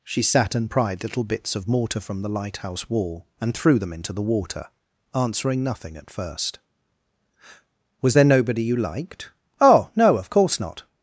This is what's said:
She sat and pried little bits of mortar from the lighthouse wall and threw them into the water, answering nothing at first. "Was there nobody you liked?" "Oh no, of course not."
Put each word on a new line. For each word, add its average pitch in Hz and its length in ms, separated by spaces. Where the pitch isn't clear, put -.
She - 180
sat 120 340
and 113 140
pried 101 340
little 110 200
bits 107 320
of 98 120
mortar 117 320
from 98 220
the 104 80
lighthouse 101 600
wall 90 360
and 113 160
threw 147 240
them 92 140
into 85 200
the 98 80
water, 104 440
answering 131 500
nothing 120 340
at 73 120
first. - 500
"Was 131 140
there 143 100
nobody 123 400
you 117 120
liked?" 113 560
"Oh 226 340
no, 208 220
of 92 120
course - 300
not." 90 240